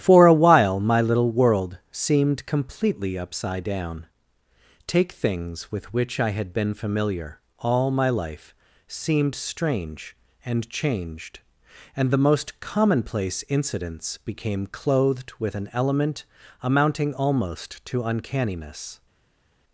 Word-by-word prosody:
For 180 -2 +10
a 170 - +11
while, 155 - +7
my 115 +3 +3
little 115 +1 +3
world 105 -7 +2
seemed 145 -2 +1
completely 140 - -2
upside 95 +1 -6
down; 85 -5 -6 0.8
take 180 +1 +2
things 85 - -5
with 105 0 -8
which 120 +1 -2
I 110 - +2
had 105 -3 -5
been 105 +1 -1
familiar 105 -7 -4 0.2
all 125 +3 +1
my 135 -1 +2
life 85 -11 -5 0.3
seemed 145 -4 -1
strange 95 - -5 0.3
and 115 -2 -3
changed, 100 - -5 0.6
and 135 -1 +1
the - - +5
most 145 +1 +2
commonplace 110 - 0
incidents 90 - -3
became 100 -3 -6
clothed 135 0 0
with 110 -2 -3
an 100 0 -6
element 140 +4 -1 0.4
amounting 145 +3 +2
almost 130 - -3
to 125 -1 -3
uncanniness. 110 - -5
115 Hz, 120 wpm, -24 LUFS, 95-140 Hz, 0.8 s, a